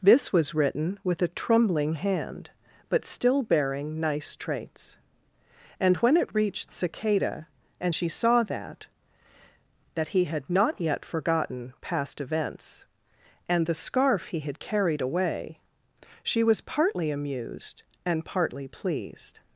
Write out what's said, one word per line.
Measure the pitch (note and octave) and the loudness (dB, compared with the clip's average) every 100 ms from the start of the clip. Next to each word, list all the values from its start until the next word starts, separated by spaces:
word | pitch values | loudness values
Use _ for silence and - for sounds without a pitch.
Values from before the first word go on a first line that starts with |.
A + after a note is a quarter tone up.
This | F3+ B3+ - | 8 6 6
was | F3+ D3 | 2 2
written | D#3 C#3+ - D#3+ G3+ | 0 0 0 -4 -2
with | F#3+ E3+ | -4 0
a | E3+ | -2
trembling | - - A3+ A3 D#3+ D3 | -2 2 4 4 2 0
hand, | D#3 F#3+ F#3 F#2 - D#3+ _ _ _ _ | -2 -2 -2 -4 -8 -14 _ _ _ _
but | - | -2
still | - - B3 C#4 | -2 0 2 2
bearing | A3 D#3+ C3+ C#3 D3+ D#3+ | 2 2 2 -2 -4 -2
nice | D#3+ D3+ - | -2 -2 -6
traits, | - - C3+ - - - - _ _ _ _ _ _ - _ | -10 -6 -6 -6 -16 -20 -20 _ _ _ _ _ _ -20 _
and | F#3+ F3+ | 2 4
when | A#3+ D#4+ | 4 4
it | - | 2
reached | G#3 G#3+ - - | 0 0 -4 -12
Cicada, | - F3 - G#3+ G3+ A#2+ B2 E3 _ _ _ | -4 -6 -2 0 2 0 -4 -12 _ _ _
and | F3+ | -4
she | E3 E3+ | -2 -4
saw | - A#3 A#3+ | 0 4 4
that | A3 A#2 F2 - - _ _ _ _ _ - _ _ _ _ | 2 -4 -6 -14 -20 _ _ _ _ _ -20 _ _ _ _
that | - D#3 | -6 0
he | F#3+ | 0
had | E3 D#3 C3+ | 2 -2 0
not | F3+ B3 - | 2 2 0
yet | D#3+ C#3 | -2 -2
forgotten | - D#3+ D#3 E3 - B2+ A#2+ - | -2 -4 0 0 0 -6 -10 -12
past | - E3+ C#3 - | -4 -4 -4 -8
events, | C3+ D#3 B2+ - - - _ _ _ _ _ _ - | -4 -2 -2 -6 -14 -16 _ _ _ _ _ _ -2
and | F3 | 0
the | E3 | 0
scarf | D#3+ - B3+ C#4 G3+ - | -2 -2 2 2 2 -2
he | D#3+ | -6
had | C#3+ - | -6 -8
carried | - G#3+ F#3+ D3 | -4 0 0 0
away, | C3 E3+ F3+ G2+ - - _ _ _ _ - - | -2 0 0 -2 -6 -12 _ _ _ _ -20 -12
she | - A3+ | -4 2
was | A3+ A3 | 4 2
partly | - - F4+ F#3+ D#3 | 0 0 0 2 -2
amused | C#3+ D3 C3 A#2 - - - _ _ | -2 -2 -4 -6 -10 -12 -18 _ _
and | F3+ D#3+ | -2 -2
partly | - F#3+ E3+ C#3 C3+ | -2 -2 -2 -4 -10
pleased. | - F#3 C#3 F#2+ - - - _ | -6 -4 -2 -4 -12 -18 -20 _